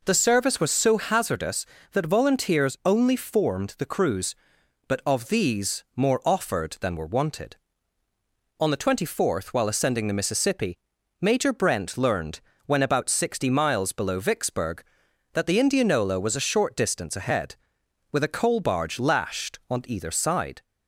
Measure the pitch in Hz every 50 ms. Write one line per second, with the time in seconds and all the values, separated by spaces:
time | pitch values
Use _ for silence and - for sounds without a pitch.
0 | _ - 185 - - 240 240 247 240 - - - 165 143 - - - 226 220 208
1 | - - - - - - 139 95 82 80 110 - - _ - - - _ - 202
2 | 165 156 190 226 269 285 269 254 - - 175 151 139 135 - _ _ 180 196 226
3 | 247 254 262 240 - - - 220 180 120 92 92 98 101 - - 143 - - -
4 | 190 156 104 92 92 - - _ _ _ _ _ _ _ _ _ _ _ 131 -
5 | _ 147 139 123 117 - 214 233 202 135 113 101 98 - - - _ _ _ 123
6 | 131 139 131 123 - 151 185 180 - - 98 87 80 78 - - - 92 87 80
7 | 80 78 101 127 147 156 - - - - - _ _ _ _ _ _ _ _ _
8 | _ _ _ _ _ _ _ _ _ _ _ _ 160 156 143 - - 269 269 -
9 | 175 - - - 190 131 85 90 - - - 127 113 104 107 - - 135 123 117
10 | 107 104 101 101 98 - 107 - - 202 185 - - 90 87 _ _ _ _ _
11 | _ _ _ _ 170 202 240 254 - 277 247 - 196 175 131 104 92 85 - -
12 | 127 127 107 92 80 78 80 - _ _ _ _ _ - 143 139 135 123 139 127
13 | - - - - 175 - - - - 127 127 143 151 151 131 101 95 92 - -
14 | 104 95 92 92 101 190 226 - - - _ 101 85 80 85 - - _ _ _
15 | _ _ _ _ _ _ _ 160 165 - 196 220 269 277 269 269 247 202 156 120
16 | 101 95 95 92 95 110 - 139 - - - 214 208 - - - 117 - - -
17 | 90 78 - 98 - - 147 104 71 67 - _ _ _ _ _ _ _ _ _
18 | _ _ - 147 143 151 - - - 233 240 226 170 120 95 85 82 82 - -
19 | 120 151 156 123 80 - - - - - - - _ _ 127 123 123 - 120 95
20 | 82 82 - - - 156 175 165 87 69 65 - _ _ _ _ _